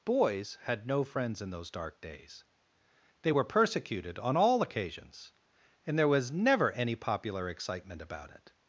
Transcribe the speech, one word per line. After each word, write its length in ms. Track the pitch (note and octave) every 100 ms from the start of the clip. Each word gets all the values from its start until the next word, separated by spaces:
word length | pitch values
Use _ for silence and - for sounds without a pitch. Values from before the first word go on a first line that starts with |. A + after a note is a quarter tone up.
Boys 520 | - C4 E3 G2 G#2 -
had 240 | - A#2 A#2
no 160 | C#3
friends 380 | C3+ C#3 A#2+ G#2
in 100 | G2
those 180 | F2 E2+
dark 320 | F2+ D#2+ _
days. 420 | E2 D2 - - _ _ _ _ _ _ _ _
They 100 | D#3+
were 140 | C#3+
persecuted 720 | - G#3+ A3 - - G2+ F2 E2+
on 180 | A#2+ D3+
all 260 | G#3+ B3
occasions, 720 | - - F2+ - - - - _ _ _ _ _ -
and 120 | D#3
there 100 | D3+
was 240 | C#3 B2
never 400 | D#3+ A#3+ C4 B2
any 240 | G#2+ A#2+ A2+
popular 520 | - G#2 A2 F#2+ F2+
excitement 520 | E2+ - F#2 F#2 E2
about 300 | D#2+ D#2+ D2+
it. 220 | - - _